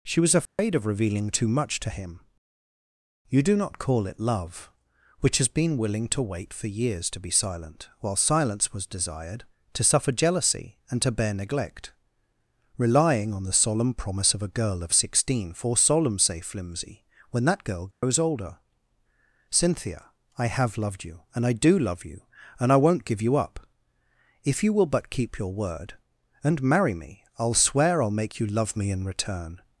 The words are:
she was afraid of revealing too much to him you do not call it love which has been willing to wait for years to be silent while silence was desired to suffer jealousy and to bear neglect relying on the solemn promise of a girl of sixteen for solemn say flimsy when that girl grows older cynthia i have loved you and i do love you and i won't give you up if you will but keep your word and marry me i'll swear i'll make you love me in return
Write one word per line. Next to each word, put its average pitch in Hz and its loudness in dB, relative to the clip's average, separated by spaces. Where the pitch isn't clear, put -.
she - 0
was 170 6
afraid 196 0
of 113 0
revealing 104 0
too 117 0
much 131 0
to - -4
him 87 -10
you 135 4
do 202 4
not 202 -4
call 117 0
it - -10
love 107 -4
which - 4
has 135 2
been 160 0
willing 110 -2
to - 0
wait 95 -6
for - -10
years 104 -4
to - -10
be 107 -10
silent 85 -4
while 101 -4
silence 127 0
was 98 -8
desired 85 -8
to - -2
suffer - 4
jealousy - 0
and 123 -2
to 127 2
bear 107 -2
neglect 101 -6
relying 120 2
on 98 -6
the 92 -4
solemn 117 2
promise 98 0
of 98 -4
a 104 -6
girl 101 0
of 85 -4
sixteen - 0
for 120 -2
solemn 147 4
say 82 0
flimsy 87 -10
when 120 0
that 180 2
girl 87 -6
grows 123 -2
older 131 -2
cynthia - -2
i 120 0
have 120 0
loved 101 -4
you 82 -16
and 117 -2
i 123 2
do 156 6
love 98 -2
you 80 -16
and 123 4
i 139 8
won't 156 4
give 107 -2
you 117 2
up - -4
if 139 0
you 214 4
will 202 4
but 139 -2
keep - -4
your 95 -6
word 90 -6
and 147 2
marry 139 4
me 80 -16
i'll 117 0
swear 156 4
i'll 107 0
make 107 -4
you 113 0
love 107 -2
me 101 -2
in 95 -2
return 87 -6